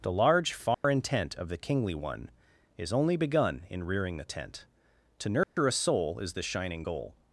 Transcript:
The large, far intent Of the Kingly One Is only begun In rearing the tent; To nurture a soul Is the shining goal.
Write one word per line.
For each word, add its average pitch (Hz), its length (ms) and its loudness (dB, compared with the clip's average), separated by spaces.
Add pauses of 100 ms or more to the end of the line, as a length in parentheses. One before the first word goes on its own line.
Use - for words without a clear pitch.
The 95 100 -2
large, 151 420 4
far - 360 0
intent 127 460 2
Of 85 140 -6
the 87 100 -4
Kingly 120 340 0
One 69 380 -6 (440)
Is 85 160 -6
only 156 260 2
begun 139 520 0
In 90 140 -4
rearing 90 340 0
the 73 60 -8
tent; - 420 -10 (540)
To - 100 -2
nurture 143 380 2
a 127 40 4
soul 92 460 2
Is 90 160 -4
the 95 80 -4
shining 87 420 -4
goal. 78 360 -6 (160)